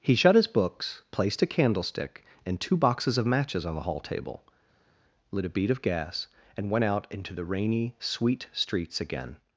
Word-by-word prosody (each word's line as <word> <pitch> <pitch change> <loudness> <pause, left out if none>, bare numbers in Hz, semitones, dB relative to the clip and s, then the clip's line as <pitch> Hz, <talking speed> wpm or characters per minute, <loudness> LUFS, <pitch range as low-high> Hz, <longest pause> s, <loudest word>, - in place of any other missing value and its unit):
He 130 - +5
shut 180 - +8
his 225 -1 +8
books, 95 - -1
placed - - +1
a - - +5
candlestick - - 0 0.2
and 90 -1 -4
two 185 - +1
boxes 125 -5 +3
of 120 - +1
matches 135 -6 +1
on 80 - -4
the 80 - -6
hall - - -3
table, - - -8 0.9
lit 95 -1 -2
a - - -5
bead 100 +8 +1
of 130 - -3
gas, 80 -3 -2 0.3
and 100 +1 -4
went 115 +2 +3
out 105 -1 0
into 95 -2 -9
the 90 -1 -6
rainy 110 +6 -1
sweet 120 +2 0
streets 85 0 -1
again. 65 -1 -7
105 Hz, 190 wpm, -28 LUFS, 90-125 Hz, 0.9 s, shut